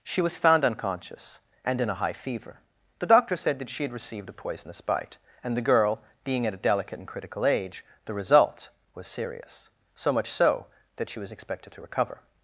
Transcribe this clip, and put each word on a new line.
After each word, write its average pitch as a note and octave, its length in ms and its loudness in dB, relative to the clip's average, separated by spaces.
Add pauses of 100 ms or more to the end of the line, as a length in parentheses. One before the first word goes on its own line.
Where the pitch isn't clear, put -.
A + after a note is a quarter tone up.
She - 180 -2
was E3+ 160 0
found D#3+ 280 6
unconscious - 720 -4 (240)
and B2+ 160 0
in A#2 100 0
a G2 60 -2
high G2 180 -2
fever - 460 -8 (400)
the F3+ 80 -4
doctor A3+ 280 6
said D3 240 0
that C3 100 -6
she - 140 -6
had C3+ 80 -4
received G#2+ 380 -8
a F#2+ 40 -14
poisonous E2+ 460 -10
bite, - 380 -2 (260)
and A#2+ 140 -2
the A#2+ 40 0
girl A2+ 400 4 (220)
being B2+ 220 0
at G#2+ 80 0
a F#2+ 40 -12
delicate G2+ 420 0
and F#2+ 80 -12
critical G#2 400 -4
age, G2+ 360 -2 (220)
the - 80 -6
result G#2 560 4 (240)
was F#2 140 -12
serious - 600 -10 (260)
so - 160 0
much A#2 180 0
so D3+ 360 2 (320)
that A#2 120 -4
she - 100 -10
was G2 120 -8
expected - 420 -10
to - 80 -16
recover. - 400 -2 (240)